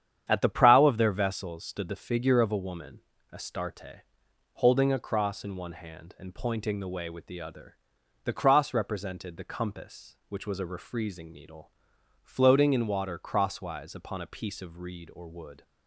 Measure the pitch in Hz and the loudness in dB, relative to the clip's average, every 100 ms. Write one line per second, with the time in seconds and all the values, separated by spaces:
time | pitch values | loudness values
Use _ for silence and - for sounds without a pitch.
0 | _ _ - 110 117 - 123 127 147 110 | _ _ -2 2 2 8 10 10 8 6
1 | 113 95 98 - 90 82 - - 90 98 | 2 2 -2 -2 -8 -10 -10 -8 -6 -6
2 | - 120 127 127 110 104 92 87 73 67 | -4 0 4 4 4 0 -4 -8 -10 -16
3 | _ _ _ - - 92 87 - 67 - | _ _ _ -14 -10 -6 -8 -8 -16 -18
4 | _ _ _ _ _ - 123 127 135 135 | _ _ _ _ _ 4 4 6 2 0
5 | - 110 104 98 101 95 87 85 82 80 | 0 0 0 -4 -8 -8 -8 -10 -14 -16
6 | 82 - 92 - 120 113 107 104 95 90 | -18 -14 -14 -6 -4 -2 -4 -4 -4 -6
7 | 85 85 - 87 80 82 67 _ _ _ | -6 -10 -12 -10 -10 -12 -20 _ _ _
8 | _ _ - - 139 143 147 120 101 101 | _ _ -8 2 6 6 4 -2 0 -4
9 | 98 90 90 85 90 - 110 92 90 - | -4 -8 -10 -12 -12 -4 -4 -4 -14 -18
10 | - _ _ 101 - 95 87 90 - 120 | -20 _ _ -8 -6 -6 -6 -8 -8 -4
11 | 107 85 82 76 73 80 - _ _ _ | -4 -6 -14 -16 -16 -18 -20 _ _ _
12 | _ _ _ - 131 135 147 131 113 101 | _ _ _ 4 6 8 4 2 0 -2
13 | 95 85 - 107 98 - 90 78 78 - | -4 -8 -2 0 0 -2 -8 -8 -10 -14
14 | - 95 87 - 107 - 90 82 90 87 | -8 -8 -8 -8 -8 -8 -12 -10 -10 -10
15 | 85 - 85 85 78 73 _ _ | -14 -14 -14 -12 -14 -16 _ _